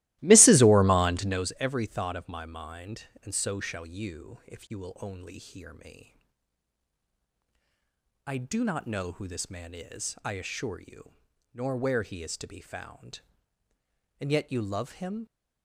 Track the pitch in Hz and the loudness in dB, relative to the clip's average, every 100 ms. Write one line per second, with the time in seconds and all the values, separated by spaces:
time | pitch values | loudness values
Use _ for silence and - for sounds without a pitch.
0 | _ _ 160 220 - 165 113 104 98 92 | _ _ 8 10 12 10 10 10 8 6
1 | 87 87 98 92 90 - 131 135 107 - | 4 0 -2 -4 -4 -4 -4 -4 -6 -6
2 | 90 87 - 82 80 80 78 82 90 117 | -6 -8 -10 -14 -12 -14 -14 -14 -14 -16
3 | - - - - - 98 - 85 85 90 | -16 -20 -8 -4 -4 -4 -6 -10 -12 -10
4 | 107 76 - - - - - 104 92 - | -10 -10 -16 -20 -20 -20 -14 -12 -12 -12
5 | 104 92 90 92 - 98 82 78 - - | -14 -12 -16 -18 -18 -18 -18 -18 -20 -20
6 | - _ _ _ _ _ _ _ _ _ | -20 _ _ _ _ _ _ _ _ _
7 | _ _ _ _ _ _ _ _ _ _ | _ _ _ _ _ _ _ _ _ _
8 | _ _ - 135 127 220 240 156 - 104 | _ _ -10 -8 -6 -4 -2 -4 -6 -6
9 | 90 104 98 85 - 90 85 87 - - | -6 -8 -10 -8 -10 -12 -14 -16 -16 -10
10 | - - 117 98 - - 127 87 - - | -10 -8 -8 -8 -8 -8 -8 -10 -16 -20
11 | - _ _ _ _ 120 131 127 131 123 | -20 _ _ _ _ -10 -6 -2 0 0
12 | 101 95 80 - - 90 - 90 - - | -2 -8 -10 -10 -12 -14 -14 -14 -14 -18
13 | 120 - _ _ _ _ _ _ _ _ | -18 -20 _ _ _ _ _ _ _ _
14 | _ _ 139 147 147 127 101 101 127 - | _ _ -2 -2 0 -4 -2 -4 -6 -10
15 | 185 214 226 _ _ _ | -10 -10 -12 _ _ _